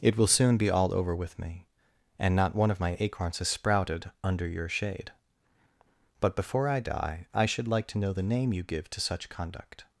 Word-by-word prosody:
It 115 -1 +4
will 110 -2 +6
soon 125 +4 +7
be 105 -2 +2
all 95 -1 +3
over 90 -2 0
with 85 -1 -7
me, 85 +1 -11 0.5
and 95 -1 +2
not 95 +1 +3
one 105 0 +4
of 100 - -4
my 85 -1 -1
acorns 95 -5 -3
has 90 - -2
sprouted 95 -6 0
under 90 -2 -1
your 85 0 -5
shade. 95 +2 -4 1.1
But - - +1
before 135 +2 0
I 140 -2 +1
die 85 -7 -5
I 110 - +4
should 115 +2 -1
like 110 -1 0
to 105 - -3
know 100 -1 0
the 95 -1 -3
name 120 +5 +1
you 90 -4 -3
give 80 -3 -7
to - - -9
such - - -2
conduct." 85 0 -11
95 Hz, 210 wpm, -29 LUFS, 85-110 Hz, 1.1 s, soon